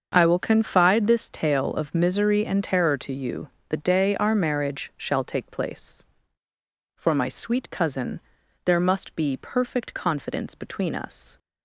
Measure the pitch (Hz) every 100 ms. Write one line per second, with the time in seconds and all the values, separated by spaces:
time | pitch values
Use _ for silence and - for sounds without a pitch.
0 | _ 185 170 180 - 220 214 185 175 220
1 | 208 233 - - 156 139 139 - 151 165
2 | 175 190 208 208 208 196 - 185 170 139
3 | - 135 127 - 156 _ _ 156 - 185
4 | 196 202 208 220 160 147 143 139 - _
5 | - 135 127 135 - - - - - -
6 | _ _ _ _ _ _ _ _ _ _
7 | - 147 127 - - 247 - - 160 135
8 | 139 - _ _ _ _ - 175 180 190
9 | - - 151 131 - 247 247 247 - -
10 | 180 147 - - - - - - 185 -
11 | - - - - _ _